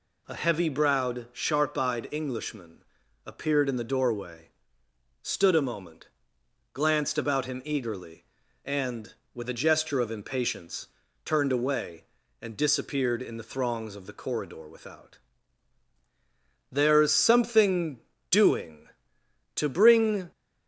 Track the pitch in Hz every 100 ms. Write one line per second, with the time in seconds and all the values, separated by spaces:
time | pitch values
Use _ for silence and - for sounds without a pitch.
0 | _ _ - 123 165 160 170 135 147 139
1 | 127 123 117 - - 151 147 147 127 120
2 | 113 151 151 117 - 107 85 82 _ _
3 | _ _ - - 156 151 139 123 117 131
4 | 127 104 90 82 - _ _ _ _ _
5 | _ _ - - 196 165 135 107 90 78
6 | - _ _ _ _ _ _ - 156 151
7 | 147 - 139 139 123 127 151 147 117 98
8 | 87 82 _ _ _ _ 143 143 127 120
9 | 104 - _ 120 120 120 156 156 - 135
10 | 113 110 - 131 120 101 85 - - _
11 | _ _ - 156 139 127 127 131 95 82
12 | _ _ _ _ 117 104 143 - 117 139
13 | 123 120 123 113 107 135 123 117 110 101
14 | 95 - 135 120 92 82 78 80 98 80
15 | - - _ _ _ _ _ _ _ _
16 | _ _ _ _ _ _ _ 131 151 151
17 | 151 - - 240 214 220 202 185 165 131
18 | _ _ _ 196 196 120 85 78 78 _
19 | _ _ _ _ _ - 147 131 226 233
20 | 220 208 175 _ _ _